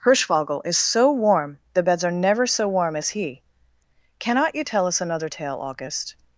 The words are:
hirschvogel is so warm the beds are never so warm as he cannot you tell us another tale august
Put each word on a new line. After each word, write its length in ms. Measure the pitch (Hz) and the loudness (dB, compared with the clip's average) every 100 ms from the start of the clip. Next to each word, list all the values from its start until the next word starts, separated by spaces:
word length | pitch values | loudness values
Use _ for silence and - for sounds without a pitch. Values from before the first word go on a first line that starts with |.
hirschvogel 600 | 247 262 - 160 147 143 | 6 4 2 0 0 -6
is 140 | 170 170 | -2 -2
so 340 | - 226 262 | 0 4 2
warm 460 | 277 214 180 147 147 _ | 4 2 2 0 -12 _
the 80 | 185 | 0
beds 240 | 175 175 175 | 2 2 0
are 60 | |
never 340 | 175 185 220 247 | 2 2 2 0
so 240 | - 208 | 0 0
warm 260 | 190 170 156 | 0 0 -2
as 140 | 151 | -6
he 320 | 214 165 123 _ _ _ _ _ _ _ _ | -6 -6 -8 _ _ _ _ _ _ _ _
cannot 380 | 233 247 311 294 | 0 2 2 -2
you 80 | |
tell 220 | 294 214 180 | -2 0 0
us 160 | 165 | 0
another 260 | 175 165 160 | -2 -2 -4
tale 320 | - 143 135 | -6 -6 -6
august 540 | 135 135 131 - - - _ | -8 -8 -10 -8 -10 -14 _